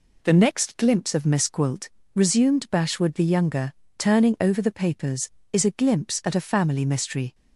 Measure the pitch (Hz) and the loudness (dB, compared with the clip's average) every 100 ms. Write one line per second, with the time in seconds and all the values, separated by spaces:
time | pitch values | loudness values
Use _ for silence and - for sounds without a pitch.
0 | _ _ - 165 233 - - - 233 214 | _ _ 4 6 4 2 -8 -2 0 0
1 | - 156 147 147 - - 143 131 - _ | -2 -2 0 0 -2 -2 -2 -4 -12 _
2 | _ 196 190 226 262 277 - 180 165 - | _ -2 0 2 2 0 -2 -2 -2 -2
3 | 170 151 170 180 170 139 131 - - - | -2 0 0 2 0 -2 -6 -10 -20 -4
4 | 208 214 226 220 185 196 208 - 185 156 | 0 4 2 2 0 0 -4 -2 -4 -2
5 | 143 131 - - _ 202 208 - 262 190 | -4 -6 -8 -14 _ -2 -2 0 0 0
6 | - - 180 180 - 208 165 139 139 135 | -2 -6 -4 -4 -2 -2 0 0 -2 -2
7 | - 139 127 _ _ | -4 -6 -8 _ _